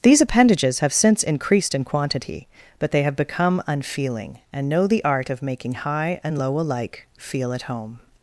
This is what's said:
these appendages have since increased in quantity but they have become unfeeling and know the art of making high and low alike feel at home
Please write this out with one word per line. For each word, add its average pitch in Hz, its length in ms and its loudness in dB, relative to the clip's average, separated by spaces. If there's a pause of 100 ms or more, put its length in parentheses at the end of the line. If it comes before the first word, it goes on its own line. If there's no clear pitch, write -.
these 285 180 8
appendages 220 580 4
have 147 140 0
since 214 280 4
increased 165 540 0
in 135 80 0
quantity - 640 -4 (320)
but 151 120 -2
they 143 120 2
have 143 120 0
become 180 520 0
unfeeling 135 720 -6 (120)
and 139 160 -4
know 170 200 2
the 214 160 0
art 135 260 0
of 131 140 -6
making 127 320 -6
high 156 480 -4
and 151 180 -4
low 135 200 -2
alike 127 480 -6 (100)
feel 127 360 -6
at 127 100 -8
home 117 360 -10 (240)